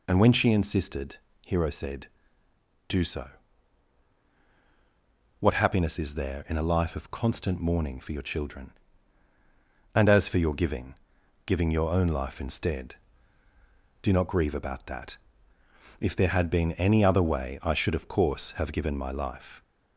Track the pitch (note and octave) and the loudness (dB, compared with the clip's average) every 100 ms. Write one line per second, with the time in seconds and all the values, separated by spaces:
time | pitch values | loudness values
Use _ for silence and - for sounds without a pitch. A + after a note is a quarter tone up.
0 | - F#2 A2+ A#2 B2 G#2+ G2 G2 - C#2+ | 2 6 6 6 4 2 2 0 -2 -8
1 | C#2 - _ _ - F2+ D#2+ - C#2 C2+ | -10 -14 _ _ -4 -2 -2 -4 -8 -10
2 | - _ _ _ _ _ _ _ _ F#2+ | -14 _ _ _ _ _ _ _ _ 0
3 | E2 - C2 - _ _ _ _ _ _ | 0 -2 -10 -20 _ _ _ _ _ _
4 | _ _ _ _ _ _ _ _ _ _ | _ _ _ _ _ _ _ _ _ _
5 | _ _ _ _ G2+ - G#2 F#2+ E2 - | _ _ _ _ 0 2 2 2 0 -2
6 | D2 D2 C2+ C#2 - D#2+ D#2+ E2+ E2+ F#2 | -4 -6 -6 -8 -6 -2 2 2 0 -4
7 | - - A2+ A2 G2 F2+ E2+ E2+ D2+ B1+ | -10 -4 -2 0 -2 -2 0 0 -2 -6
8 | - D2 - D#2+ C#2+ C2+ C2 _ _ _ | -8 -8 -6 -6 -6 -10 -18 _ _ _
9 | _ _ _ _ _ _ _ _ _ - | _ _ _ _ _ _ _ _ _ 2
10 | G#2 G2+ - F#2+ E2 C#2+ E2+ C#2 C2 - | 6 6 4 0 0 0 -2 -4 -10 -20
11 | _ _ _ _ - F2 E2 D#2+ D#2+ F2+ | _ _ _ _ -2 0 2 2 2 2
12 | F2 D2 C2 - C2 - F#2 C#2 B1+ - | 2 0 -4 -8 -6 -4 -2 -4 -10 -20
13 | _ _ _ _ _ _ _ _ _ _ | _ _ _ _ _ _ _ _ _ _
14 | G#2 F#2 F2+ F#2 D2+ C#2+ C2+ C2 - C2 | 2 2 2 0 0 -2 -6 -10 -10 -12
15 | - - _ _ _ _ _ _ - - | -12 -18 _ _ _ _ _ _ -20 -4
16 | G2 - F2+ F2+ E2+ E2+ E2+ E2 F#2+ A2 | -4 0 2 2 2 2 0 0 4 6
17 | G2 F#2+ E2+ C#2+ C2 C#2 E2 D#2 - D#2+ | 6 4 2 0 -4 -6 -2 -2 0 -4
18 | - - E2 C2 - - D#2 - D2+ C#2 | -2 0 2 0 -6 -4 -4 -2 -4 -4
19 | C2+ C2+ C2+ B1 - - _ _ _ | -6 -6 -6 -8 -18 -20 _ _ _